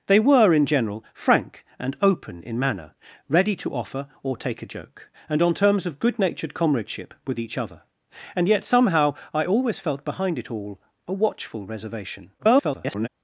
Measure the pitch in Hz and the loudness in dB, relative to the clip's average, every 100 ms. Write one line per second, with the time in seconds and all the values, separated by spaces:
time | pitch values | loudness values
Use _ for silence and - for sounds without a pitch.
0 | - 202 226 277 208 156 143 147 110 107 | 6 4 6 6 6 6 4 2 0 -6
1 | _ - - 180 - - _ _ 127 - | _ -4 2 2 2 -18 _ _ -8 0
2 | 196 175 - 87 82 117 135 98 76 _ | 2 2 -6 -14 -6 -2 -2 -4 -10 _
3 | - - _ 160 190 196 - 131 110 135 | -20 -20 _ 2 2 -2 -4 -6 -6 -8
4 | 143 _ 135 127 131 113 104 95 - - | -10 _ -6 -4 -6 -6 -10 -12 -14 -20
5 | - _ - 156 175 160 202 202 175 139 | -20 _ -4 0 2 4 2 2 -4 -2
6 | 233 233 190 - 151 - 165 131 - - | -2 0 -2 -2 -8 -2 0 0 -2 -10
7 | 92 - - 117 117 - 104 85 _ _ | -12 -12 -6 -6 -6 -6 -8 -10 _ _
8 | _ - - 196 175 208 - 247 233 165 | _ -20 -8 -2 2 2 4 4 4 4
9 | 147 143 - 151 165 220 254 - - 139 | 2 -2 -6 -4 0 0 0 -4 -6 -4
10 | - - 190 165 - 113 104 98 _ _ | -6 -4 -4 -4 -6 -8 -8 -12 _ _
11 | - 185 208 - - 113 98 110 107 110 | -10 0 0 -2 -10 -10 -8 -8 -8 -8
12 | 95 - 92 _ - 262 165 127 - 208 | -10 -14 -18 _ 0 0 0 -6 -6 -6
13 | 226 _ | -6 _